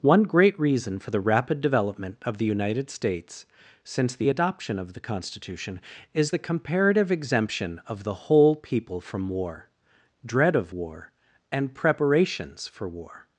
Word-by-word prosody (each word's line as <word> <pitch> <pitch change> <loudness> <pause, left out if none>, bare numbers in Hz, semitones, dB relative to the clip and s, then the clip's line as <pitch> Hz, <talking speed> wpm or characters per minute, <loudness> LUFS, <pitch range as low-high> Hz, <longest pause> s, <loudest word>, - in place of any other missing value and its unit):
One 160 +9 +7
great 185 -1 +5
reason 125 -10 0
for 125 +6 -12
the 105 - +1
rapid 115 +8 +1
development 100 -9 0
of 115 -4 -5
the 115 - 0
United 110 +6 -1
States 85 -9 -5 0.4
since 125 -1 -2
the 135 - +1
adoption 155 - 0
of 90 -1 -10
the - - -15
Constitution 95 -2 -8 0.3
is 150 -1 +2
the 170 0 -3
comparative 190 +5 +2
exemption 110 - -1
of 105 -3 -9
the 100 -3 -7
whole 155 0 +8
people 115 -11 -5
from 95 0 -6
war, 90 -3 -6 0.6
dread 140 +9 +3
of 90 0 -1
war, 85 -3 -10 0.4
and 135 -1 -2
preparations 145 - +1
for 95 - -9
war. 85 -1 -15
125 Hz, 150 wpm, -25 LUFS, 95-150 Hz, 0.6 s, whole